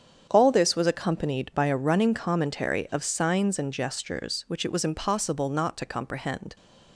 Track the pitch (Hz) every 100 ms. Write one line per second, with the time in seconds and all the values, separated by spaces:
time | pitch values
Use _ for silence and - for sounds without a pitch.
0 | - - - 202 262 247 170 - 170 165
1 | 190 160 151 135 - - 143 135 143 175
2 | 226 226 - 175 147 - 127 85 - 147
3 | - - 165 185 202 190 139 135 131 -
4 | - 76 - - - 170 - 175 160 160
5 | - 208 - 151 139 147 165 - - 120
6 | 131 127 139 131 - - - - -